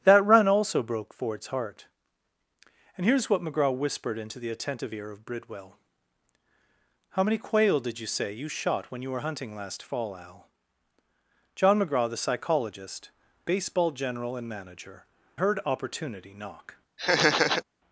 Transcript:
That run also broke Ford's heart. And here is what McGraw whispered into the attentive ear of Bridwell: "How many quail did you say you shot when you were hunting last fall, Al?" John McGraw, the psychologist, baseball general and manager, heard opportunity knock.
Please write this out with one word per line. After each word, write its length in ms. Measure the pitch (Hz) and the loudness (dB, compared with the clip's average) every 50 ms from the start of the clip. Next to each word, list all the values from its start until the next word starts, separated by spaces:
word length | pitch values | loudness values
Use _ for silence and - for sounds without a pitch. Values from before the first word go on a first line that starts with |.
| _ | _
That 220 | 190 196 202 202 | 10 8 8 10
run 220 | 208 220 226 208 | 8 8 8 8
also 340 | 196 196 208 214 - - 147 | 6 4 4 2 2 0 0
broke 320 | 117 110 117 110 104 _ - | 0 0 -2 -4 -4 _ -8
Ford's 340 | - 131 117 110 104 - | -4 -4 -4 -4 -6 -8
heart. 380 | - - 131 117 104 101 - - _ _ _ _ _ _ _ _ _ _ _ _ _ _ _ - - _ _ _ _ _ | -6 -4 -4 -4 -6 -10 -16 -20 _ _ _ _ _ _ _ _ _ _ _ _ _ _ _ -20 -20 _ _ _ _ _
And 80 | - 175 | 0 2
here 100 | 208 269 | 2 2
is 140 | 269 220 - | 2 2 2
what 120 | 214 175 | 0 0
McGraw 340 | 175 160 139 156 143 135 127 | 0 -2 0 2 2 2 2
whispered 420 | 127 143 143 - - - 123 107 | 0 -2 -4 -4 -4 -4 -4 -4
into 220 | 110 107 110 - 123 | -4 -8 -10 -10 -8
the 100 | 120 117 | -6 -6
attentive 460 | 113 113 - 147 135 117 139 113 110 | -6 -4 -6 -6 -6 -6 -6 -8 -8
ear 180 | 107 104 107 | -8 -10 -10
of 140 | 104 98 107 | -12 -12 -10
Bridwell: 520 | - 120 117 - - 110 98 95 95 95 _ _ _ _ _ _ _ _ _ _ _ _ _ _ _ _ _ _ _ _ _ _ _ _ _ _ _ | -8 -8 -8 -8 -10 -14 -14 -14 -16 -20 _ _ _ _ _ _ _ _ _ _ _ _ _ _ _ _ _ _ _ _ _ _ _ _ _ _ _
"How 120 | - 190 190 | -2 0 0
many 140 | 208 220 | 0 0
quail 440 | 220 - - - 214 220 208 165 139 | -2 -2 0 2 4 4 4 4 2
did 180 | 120 123 110 110 | 0 -2 -6 -6
you 80 | 113 | -8
say 240 | 104 - - 120 101 | -8 -4 -4 -4 -4
you 160 | 104 113 143 | -6 -8 -8
shot 440 | 156 - - - - 143 117 - - | -8 -8 -4 -2 0 -2 -2 -4 -8
when 100 | 131 123 | -10 -8
you 100 | 127 131 | -6 -6
were 160 | 131 127 127 | -6 -4 -4
hunting 300 | 156 156 - 139 110 104 | -6 -6 -6 -8 -10 -8
last 260 | 107 101 95 - - - | -10 -10 -10 -12 -14 -10
fall, 320 | - 139 123 117 104 95 | -6 -4 -4 -4 -4 -6
Al?" 320 | 90 87 90 92 95 - _ _ _ _ _ _ _ _ _ _ _ _ _ _ _ _ _ _ _ _ _ _ | -10 -14 -18 -18 -20 -20 _ _ _ _ _ _ _ _ _ _ _ _ _ _ _ _ _ _ _ _ _ _
John 280 | - 190 190 208 214 | 4 4 4 6 4
McGraw, 280 | 202 156 143 127 120 117 | 2 0 2 0 0 0
the 60 | 117 | -2
psychologist, 960 | - - 143 123 120 - - 165 143 120 107 95 98 95 95 - - - - _ _ _ _ _ _ _ | -4 -2 -2 -2 -2 0 0 0 0 0 -4 -8 -10 -12 -12 -12 -14 -16 -20 _ _ _ _ _ _ _
baseball 480 | - 180 202 180 - _ 185 175 165 | -2 -2 -2 -2 -2 _ 0 0 0
general 460 | 143 127 135 127 123 120 120 120 127 | 0 -2 -4 -4 -4 -4 -6 -6 -6
and 100 | 123 117 | -6 -8
manager, 580 | 117 110 101 95 92 90 - - 98 95 98 _ _ _ _ _ _ _ | -8 -10 -10 -12 -14 -16 -18 -18 -18 -20 -20 _ _ _ _ _ _ _
heard 240 | - 175 202 208 190 - | -2 0 0 0 -2 -2
opportunity 680 | 151 135 - - 120 - - - 127 110 95 90 98 101 | -2 -2 -2 -4 -8 -6 -8 -8 -8 -8 -10 -14 -16 -14
knock. 420 | 101 104 98 87 - _ - - _ _ _ _ - - - 175 147 156 151 - - 156 151 - 165 - _ _ _ _ _ | -12 -12 -12 -12 -14 _ -20 -20 _ _ _ _ -6 0 2 4 6 6 4 6 4 2 2 2 -2 -4 _ _ _ _ _